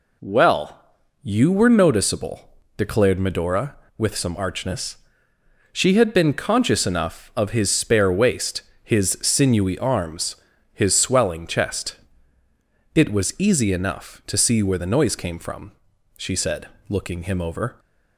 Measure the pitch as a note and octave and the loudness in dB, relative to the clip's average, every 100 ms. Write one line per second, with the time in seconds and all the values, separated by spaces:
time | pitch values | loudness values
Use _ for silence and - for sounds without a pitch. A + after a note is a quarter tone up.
0 | _ _ - G#2+ E3 D#2+ D2 - _ _ | _ _ -2 4 4 2 -4 -14 _ _
1 | _ _ - G#2 D3+ G3 A#3+ A3+ F3 G#2+ | _ _ -4 2 2 4 4 6 6 4
2 | - E2 - - - _ _ - G#2 A#2 | -2 -6 -8 -12 -20 _ _ -6 -2 2
3 | G2 F#2 F#2+ F2 E2+ F#2+ C#3 - _ - | 2 2 -2 -2 -2 -2 -4 -12 _ -6
4 | G#2+ - F2+ E2+ F#2 - F#2+ D#2+ - - | -4 -4 -6 -6 -6 -6 -8 -8 -10 -14
5 | _ _ _ _ _ _ _ - F#3 G3 | _ _ _ _ _ _ _ -2 2 4
6 | A3+ F#3 D#3 - - A#3+ B3 G#2+ - F2 | 4 4 2 0 0 2 2 0 0 -2
7 | D#2+ - - - G2+ A#2+ G2 - - A2+ | -4 -8 -10 -4 -2 0 -2 -2 2 2
8 | G2 F2+ B2 D#2+ - - _ _ - G#2+ | 4 2 2 0 -8 -8 _ _ -2 0
9 | G2 - - - C#3 A2 F#2+ F2+ B2 A#2+ | 0 -2 -2 2 4 4 2 -2 -2 -2
10 | E2 D#2+ - - _ _ _ - G2 - | -4 -8 -10 -10 _ _ _ -2 0 2
11 | - B2+ G2+ E2 E2 - G2 - - - | 2 2 2 -4 -6 -4 -4 -6 -10 -14
12 | _ _ _ _ _ _ _ _ _ D#3 | _ _ _ _ _ _ _ _ _ 2
13 | D3+ G2+ F#2 - G3 E3 G#2+ F2+ F#2+ - | 2 0 -2 -2 0 2 0 0 -4 -6
14 | - - - G2+ - A2+ G2 F2+ F2 B2 | -14 -20 -6 -2 2 2 0 -2 0 0
15 | B2 - F2 E2+ - - G2 _ _ _ | 0 -2 -8 -8 -10 -12 -16 _ _ _
16 | _ _ - F#2+ F2+ D2+ - - - G2 | _ _ -6 -4 -4 -6 -10 -20 -6 -6
17 | - F2 F2 F#2 E2+ E2 A#2 - _ _ | -4 -8 -4 -4 -4 -6 -8 -10 _ _
18 | _ | _